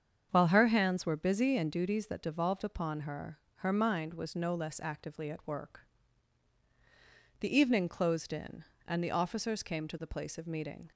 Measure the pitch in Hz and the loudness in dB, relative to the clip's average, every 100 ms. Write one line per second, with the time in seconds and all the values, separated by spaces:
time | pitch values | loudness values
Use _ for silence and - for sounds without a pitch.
0 | _ _ _ 180 175 196 233 220 190 185 | _ _ _ 6 8 8 8 6 4 2
1 | - 151 185 196 262 262 156 170 180 214 | -2 0 0 2 2 2 0 0 0 -2
2 | 208 170 160 160 170 196 208 - 165 151 | -4 -6 -6 -2 -2 0 -4 -4 -4 -4
3 | 147 143 165 151 _ _ 190 202 226 180 | -6 -8 -10 -12 _ _ 0 2 2 0
4 | 156 165 160 175 170 175 156 - 165 147 | -4 -6 -6 -2 -2 -2 -4 -6 -8 -8
5 | 156 147 151 151 - 147 - - _ _ | -10 -8 -8 -8 -6 -6 -8 -18 _ _
6 | _ _ _ _ _ _ _ _ _ - | _ _ _ _ _ _ _ _ _ -20
7 | - - _ _ - 269 262 233 175 - | -20 -20 _ _ 2 4 6 4 0 0
8 | 170 165 - 156 - - - _ - 170 | 0 0 -4 -8 -8 -14 -18 _ -4 -2
9 | 175 170 175 220 226 214 - 160 156 160 | 0 0 0 -2 -2 -4 -4 -6 -4 -8
10 | 160 - - - 165 160 151 - 165 | -6 -6 -6 -8 -6 -6 -6 -10 -16